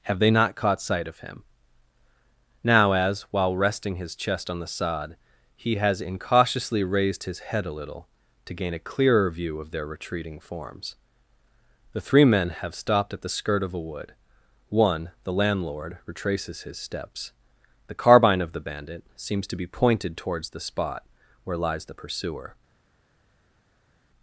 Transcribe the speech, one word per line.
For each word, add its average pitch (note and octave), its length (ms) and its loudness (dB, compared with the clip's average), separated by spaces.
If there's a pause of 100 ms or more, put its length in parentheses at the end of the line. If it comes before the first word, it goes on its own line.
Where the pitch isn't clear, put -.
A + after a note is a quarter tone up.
have G2 160 -4
they G#2+ 120 6
not A2 240 4
caught G2+ 260 0
sight F2 260 -4
of - 120 -14
him - 240 -14 (1200)
now, A2 300 6
as, F#2+ 380 0
while F#2 240 2
resting G2 400 0
his F2 180 -8
chest - 340 -4
on F2 120 -6
the E2 80 -8
sod, D#2+ 480 -4 (400)
he A2+ 220 -2
has G2+ 220 2
incautiously G#2 840 2
raised G2 400 0
his F2+ 160 -8
head - 260 -4
a - 60 -6
little D2 360 -10 (380)
to - 80 -10
gain F2 220 -4
a - 120 -12
clearer A2+ 440 2
view D#2+ 280 -6
of D#2 120 -10
their D2+ 160 -6
retreating D#2 520 -10
forms? - 560 -12 (1000)
The G#2+ 80 -4
three C#3+ 240 8
men G2 240 4
have F2 260 -10
stopped G2+ 400 -2
at - 80 -14
the F#2 60 -6
skirt G2+ 340 -2
of F#2 100 -6
a F2+ 60 -6
wood; D#2+ 340 -10 (560)
one, F2 400 2 (140)
the F#2 100 -4
landlord, F2+ 720 -2
retraces F#2+ 580 -6
his - 140 -12
steps; - 540 -12 (560)
the - 80 -10
carbine A2 460 8
of E2 100 -2
the E2 80 -8
bandit D2 460 -10 (100)
seems - 320 -4
to F#2 100 -8
be F2 100 -6
pointed G2+ 500 0
towards E2+ 320 -6
the - 120 -12
spot D2 420 -6 (420)
where F2+ 120 -4
lies E2 280 -4
the - 100 -16
pursuer. - 640 -10 (1700)